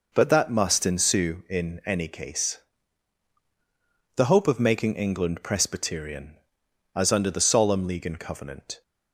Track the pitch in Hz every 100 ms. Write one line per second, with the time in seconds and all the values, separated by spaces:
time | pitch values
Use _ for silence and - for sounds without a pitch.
0 | _ - 117 156 - 110 95 - 95 90
1 | - 101 85 85 - 92 85 85 - 90
2 | 80 - - - - - _ _ _ _
3 | _ _ _ _ _ _ _ _ _ _
4 | _ - 123 196 196 127 117 110 110 104
5 | 101 92 87 85 - 101 - 95 - 82
6 | 76 71 73 76 _ _ _ _ _ 95
7 | 95 107 98 87 - 120 104 98 92 90
8 | 87 85 - 82 71 67 - - _ _
9 | _